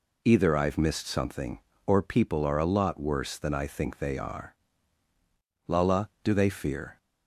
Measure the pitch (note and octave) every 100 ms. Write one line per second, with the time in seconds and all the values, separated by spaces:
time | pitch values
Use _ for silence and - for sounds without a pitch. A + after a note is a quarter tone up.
0 | _ _ A2+ A2+ F2 D2+ D2 D2+ D#2 -
1 | - - C2+ - B1+ - _ _ - G2+
2 | - B2 G#2 D#2 D2 D2 E2+ G2+ F#2+ D#2
3 | D2 C#2+ B1+ - D2+ C#2+ C#2+ - D#2 -
4 | C#2+ C2 - - - _ _ _ _ _
5 | _ _ _ _ _ _ - E2+ F#2 F#2+
6 | G#2+ _ - G2+ G2+ - D2+ C#2 - -
7 | _ _